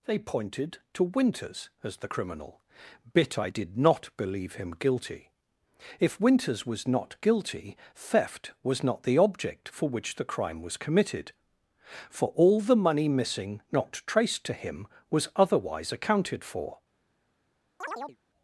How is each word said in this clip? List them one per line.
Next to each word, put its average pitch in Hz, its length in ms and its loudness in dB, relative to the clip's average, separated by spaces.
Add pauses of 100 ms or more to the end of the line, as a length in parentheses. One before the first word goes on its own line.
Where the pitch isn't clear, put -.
"They 165 120 -2
pointed 117 600 -6 (140)
to 185 100 0
Winters - 640 0 (140)
as 107 140 -8
the 104 100 -10
criminal, 85 560 -8 (520)
bit 165 240 2
I 95 120 -2
did 95 320 -6
not 156 360 6
believe 95 400 -4
him 87 200 -8
guilty. - 560 -2 (680)
If - 220 0
Winters 220 460 4
was 113 200 -4
not 127 340 -2
guilty, 196 560 -2 (180)
theft - 560 -2 (120)
was 127 200 0
not 127 200 -2
the 127 140 2
object 180 520 2
for - 200 -4
which 117 280 -6
the - 80 -6
crime 82 360 -6
was 85 160 -10
committed, 156 560 -2 (760)
for - 240 0
all 196 260 6
the 233 160 4
money 156 320 4
missing 104 600 -2
not - 340 -2
traced - 400 0
to - 80 -4
him 87 340 -8 (220)
was 156 260 0
otherwise 95 560 2
accounted 185 540 0
for. - 360 -8 (1600)